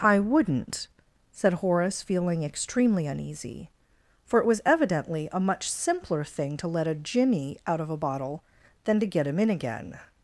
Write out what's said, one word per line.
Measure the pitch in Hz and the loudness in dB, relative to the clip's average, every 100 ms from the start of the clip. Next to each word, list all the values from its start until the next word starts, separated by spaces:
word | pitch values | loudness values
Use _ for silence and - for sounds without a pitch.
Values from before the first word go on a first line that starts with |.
"I | 214 202 | 6 4
wouldn't," | 208 302 233 131 - - - _ _ _ _ | 4 2 4 0 -2 -10 -12 _ _ _ _
said | - 196 | 0 0
Horace, | 175 190 175 180 - | 2 0 2 0 -4
feeling | - 185 175 170 | -4 -2 0 -2
extremely | 147 - - 254 247 196 | -4 -6 -4 2 2 2
uneasy, | 151 143 143 151 - 117 170 _ _ _ _ _ | -2 -6 -8 -10 -12 -12 -16 _ _ _ _ _
for | _ 233 | _ 2
it | 226 | 4
was | 220 | 2
evidently | - 320 247 165 - 160 156 | 4 4 4 0 -2 -6 -4
a | 180 | 0
much | 185 185 - | 0 0 -4
simpler | - - 349 - 156 | -4 -2 -2 -2 -4
thing | 147 - 143 147 | -2 -4 -4 -4
to | 175 | -4
let | 165 160 | -2 -2
a | 156 | -4
Jinnee | 151 240 262 190 135 143 - | -2 2 4 2 -2 -8 -4
out | 165 | -2
of | 156 | -2
a | 156 | -2
bottle | 151 135 135 151 _ _ _ _ - | -2 -2 -6 -8 _ _ _ _ 0
than | 214 | 2
to | 208 | 2
get | 175 143 | 0 0
him | 156 | 2
in | 220 | 2
again. | 175 123 113 - - - _ | 0 -4 -6 -10 -16 -20 _